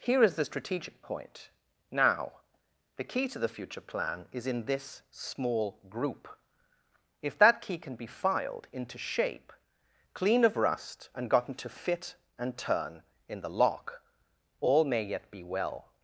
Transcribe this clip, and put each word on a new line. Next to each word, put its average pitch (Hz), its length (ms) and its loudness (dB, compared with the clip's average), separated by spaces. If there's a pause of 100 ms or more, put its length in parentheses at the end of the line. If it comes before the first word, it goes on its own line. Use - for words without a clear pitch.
Here 254 200 6
is 185 100 6
the 151 120 0
strategic - 580 -6
point, - 480 -10 (420)
now. 117 400 2 (640)
The 127 80 -6
key 254 240 -2
to - 100 -8
the 113 120 0
future 95 320 -10
plan 87 500 -6
is 123 160 -6
in 120 160 -2
this 135 380 -4 (100)
small 117 680 -4 (120)
group. 120 400 -6 (920)
If 143 180 -6
that 233 200 8
key 175 180 -6
can 131 200 -10
be 117 80 -8
filed 110 680 -2
into 127 260 -8
shape, - 540 -4 (600)
clean 233 320 4
of 208 100 4
rust, - 580 0
and 123 160 -4
gotten 127 260 4
to - 120 -10
fit - 480 -4 (220)
and 123 180 -2
turn 82 460 -2 (260)
in 101 140 -8
the 85 80 -6
lock, 101 520 0 (600)
all 143 240 4
may 120 180 0
yet 98 260 -6
be 92 140 -12
well. 90 460 -4 (140)